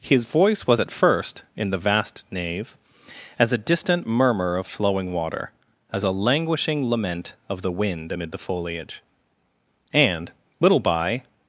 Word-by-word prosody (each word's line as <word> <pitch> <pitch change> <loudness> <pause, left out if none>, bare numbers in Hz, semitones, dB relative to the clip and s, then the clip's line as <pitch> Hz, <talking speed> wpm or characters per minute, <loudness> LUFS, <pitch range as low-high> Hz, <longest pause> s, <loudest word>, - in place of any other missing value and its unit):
His 130 -4 +3
voice 190 - +3
was 120 -2 +5
at - - -1
first, - - +2
in 105 -3 -2
the 95 - 0
vast 105 +3 0
nave, 85 -2 -5 0.6
as 115 +1 +4
a 125 - +3
distant 170 - +1
murmur 115 -7 +2
of 95 +1 -3
flowing 95 -3 -1
water, 85 -2 -4 0.4
as 100 +1 -3
a 95 - +3
languishing 145 +6 +1
lament 95 -7 -3
of 95 -2 -6
the 95 - -1
wind 90 -4 -3
amid 85 -2 -6
the - - -7
foliage. 85 -3 -7 0.9
And, - - +4 0.3
little - - +6
by 85 +10 0
100 Hz, 150 wpm, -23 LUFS, 90-125 Hz, 0.9 s, little